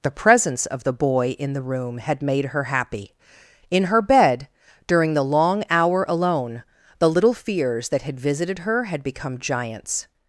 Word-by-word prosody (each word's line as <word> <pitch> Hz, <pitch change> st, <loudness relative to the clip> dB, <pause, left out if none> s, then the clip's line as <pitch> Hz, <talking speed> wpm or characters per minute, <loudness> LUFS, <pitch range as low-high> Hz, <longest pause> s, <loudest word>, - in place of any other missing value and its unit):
The -, -, -1 dB
presence 215 Hz, -, +4 dB
of 135 Hz, -3 st, -8 dB
the 135 Hz, -, -1 dB
boy 130 Hz, -1 st, 0 dB
in 140 Hz, -1 st, -5 dB
the 140 Hz, -, -5 dB
room 130 Hz, -2 st, -6 dB
had 145 Hz, +3 st, -4 dB
made 140 Hz, 0 st, -1 dB
her 140 Hz, +1 st, -3 dB
happy. 125 Hz, -6 st, -4 dB, 0.6 s
In 185 Hz, +2 st, +2 dB
her 225 Hz, +4 st, +4 dB
bed, 170 Hz, -, +5 dB, 0.4 s
during 165 Hz, -2 st, +3 dB
the 145 Hz, -2 st, +2 dB
long 160 Hz, +9 st, +2 dB
hour 170 Hz, +3 st, +3 dB
alone, 155 Hz, -9 st, -2 dB, 0.4 s
the 165 Hz, -, +5 dB
little 180 Hz, +9 st, +4 dB
fears 125 Hz, -, -3 dB
that 140 Hz, -, -2 dB
had 135 Hz, -3 st, -9 dB
visited 170 Hz, +7 st, -3 dB
her 225 Hz, +7 st, -1 dB
had 155 Hz, -, -7 dB
become 135 Hz, -1 st, -8 dB
giants. 120 Hz, -4 st, -4 dB
145 Hz, 175 wpm, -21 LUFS, 130-175 Hz, 0.6 s, bed